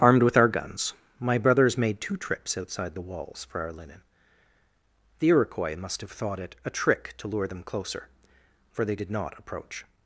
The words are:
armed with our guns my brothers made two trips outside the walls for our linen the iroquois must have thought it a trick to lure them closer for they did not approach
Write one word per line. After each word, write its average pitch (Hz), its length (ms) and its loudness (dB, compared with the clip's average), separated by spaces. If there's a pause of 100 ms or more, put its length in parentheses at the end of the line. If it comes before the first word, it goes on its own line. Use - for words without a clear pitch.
armed 123 220 8
with 120 120 4
our 117 120 8
guns - 480 -6 (240)
my 123 180 0
brothers 123 400 4
made 110 240 -2
two 98 160 -8
trips - 400 -8
outside 90 380 -8
the 92 60 -10
walls 90 460 -12
for 90 140 -8
our 82 100 -6
linen 82 300 -18 (1200)
the 156 80 2
iroquois 104 480 2
must 90 260 -8
have 104 100 -12
thought 101 280 -6
it 90 160 -12 (100)
a 131 60 -6
trick - 480 0
to - 80 -10
lure 98 200 -2
them 92 140 -10
closer - 460 -8 (640)
for - 120 -4
they 104 120 -2
did 98 160 -8
not 101 260 -6
approach - 480 -12 (200)